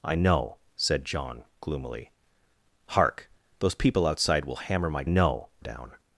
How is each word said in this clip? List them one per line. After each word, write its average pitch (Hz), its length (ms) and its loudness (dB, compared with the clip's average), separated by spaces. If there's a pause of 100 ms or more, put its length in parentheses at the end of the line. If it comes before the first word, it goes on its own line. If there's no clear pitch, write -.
"I 76 120 -2
know," 82 420 2 (180)
said 69 300 -2
John, 64 380 -8 (160)
gloomily. 65 520 -8 (760)
"Hark! - 420 2 (300)
those 95 160 2
people 95 320 2
outside 78 380 0
will 65 100 -6
hammer 87 340 -2
my 76 180 -4
know 85 420 2 (100)
down! 60 340 -14 (240)